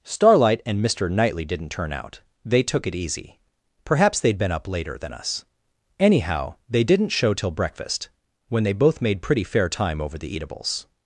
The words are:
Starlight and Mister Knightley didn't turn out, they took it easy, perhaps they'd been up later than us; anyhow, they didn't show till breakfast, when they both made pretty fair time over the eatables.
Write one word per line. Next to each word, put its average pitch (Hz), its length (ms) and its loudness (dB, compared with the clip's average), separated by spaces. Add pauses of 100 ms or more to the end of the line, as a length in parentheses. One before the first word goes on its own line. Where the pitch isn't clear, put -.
Starlight 139 600 6
and 104 160 -2
Mister 104 300 0
Knightley 98 340 0
didn't 80 240 -6
turn 78 240 -6
out, - 280 -12 (220)
they 123 200 2
took - 240 -2
it 87 80 -6
easy, - 440 -8 (460)
perhaps 185 340 2
they'd 107 200 2
been 95 120 0
up 80 160 -4
later 80 300 -6
than 76 160 -12
us; - 320 -10 (540)
anyhow, 85 560 2 (120)
they 120 160 0
didn't 190 260 2
show 107 260 0
till 98 160 -4
breakfast, - 580 -6 (400)
when 113 140 0
they 101 100 2
both 135 260 2
made 104 220 0
pretty 120 220 0
fair 92 260 0
time 82 320 -2
over 76 160 -6
the 76 180 -10
eatables. - 520 -8 (180)